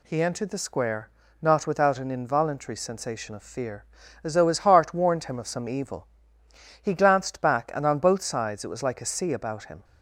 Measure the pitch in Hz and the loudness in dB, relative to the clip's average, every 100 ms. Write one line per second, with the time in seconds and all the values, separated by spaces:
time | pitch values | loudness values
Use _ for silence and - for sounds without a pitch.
0 | _ 160 170 175 208 196 - 143 120 107 | _ -2 -2 -2 -6 -6 -6 -2 -2 -2
1 | 113 _ _ _ 156 151 156 151 147 127 | -8 _ _ _ 4 4 2 2 2 2
2 | 131 127 123 143 160 139 - 110 - 113 | -6 -6 -2 0 0 -4 -10 -10 -10 -10
3 | 123 113 - 107 - - 120 104 - - | -8 -10 -10 -14 -12 -8 -8 -10 -16 -20
4 | - - 165 160 165 160 208 180 151 170 | -20 -12 0 4 4 4 8 8 6 0
5 | 175 170 - 123 113 127 117 135 135 85 | 0 0 -4 -10 -8 -8 -6 -6 -6 -8
6 | - _ _ _ _ - - - - 175 | -12 _ _ _ _ -20 -20 -6 -4 4
7 | 196 190 - - 160 123 - - 147 147 | 4 4 0 -2 0 0 -2 -2 0 4
8 | 180 190 - 131 110 104 92 113 135 120 | 4 2 -2 -4 -4 -6 -10 -4 -4 -4
9 | 117 - 180 120 113 107 - 117 _ _ | -8 -4 -4 -4 -4 -8 -12 -18 _ _